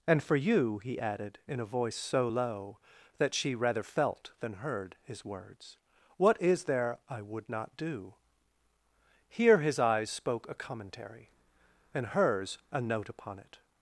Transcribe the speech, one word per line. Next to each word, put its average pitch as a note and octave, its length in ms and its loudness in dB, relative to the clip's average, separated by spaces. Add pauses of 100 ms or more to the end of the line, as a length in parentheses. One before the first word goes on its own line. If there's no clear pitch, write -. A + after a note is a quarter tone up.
And D#3+ 160 4
for D#3+ 120 2
you," C#3 440 2
he A#2+ 200 -6
added, G#2 380 -4 (100)
in C3+ 120 -4
a A#2 60 -4
voice A#2 300 -2
so B2+ 320 0
low, A2 540 -4 (380)
that C#3 180 0
she C3+ 200 -2
rather A2+ 280 0
felt - 560 -2
than A2 160 -8
heard G2 480 -6
his - 220 -14
words, G2 520 -14 (400)
"what G#3+ 240 4
is F3 240 2
there A#2+ 340 0 (100)
I A2+ 120 -8
would G#2+ 280 -10
not A2 260 -6
do?" A2+ 400 -8 (1120)
Here A3+ 320 6
his D3 200 2
eyes A2 300 4
spoke - 400 -4
a A#2+ 60 -10
commentary; A2 760 -12 (640)
and B2+ 140 -2
hers, A2+ 540 2 (120)
a C#3 80 -2
note A2+ 300 -2
upon G2+ 300 -14
it. - 180 -20 (240)